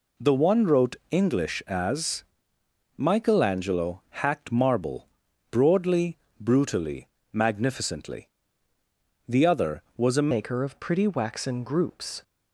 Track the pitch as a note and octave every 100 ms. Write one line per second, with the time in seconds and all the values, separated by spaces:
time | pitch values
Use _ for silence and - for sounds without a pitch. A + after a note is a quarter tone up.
0 | _ _ A#2+ C3+ E3 A3+ G3+ C#3 B2 -
1 | _ F3 G3 A2 D#2 - - F#2 F2+ C#3+
2 | D#3+ - _ _ _ _ _ _ _ -
3 | D3 G#3+ A3+ G#3 A2 F#2+ F2+ F2 E2+ F2
4 | _ - C#3+ D3+ - A#2+ C3 A#2 D#2+ B1+
5 | _ _ _ _ _ A2+ C#3+ F#3+ F3+ F3
6 | F3 - _ _ G#2+ C3 C#3+ G2+ D#2 C2+
7 | - _ _ A2 A2+ G2+ C3 - - D2
8 | - - - _ _ _ _ _ _ _
9 | _ _ - B2 E3 D3+ D#2+ D2+ _ -
10 | B2 B2+ D3 A#2 - B2 C#3 - - E3+
11 | G#3 D3 A2 - C#3 B2 A#2+ D3+ D#3+ _
12 | - - _ _ _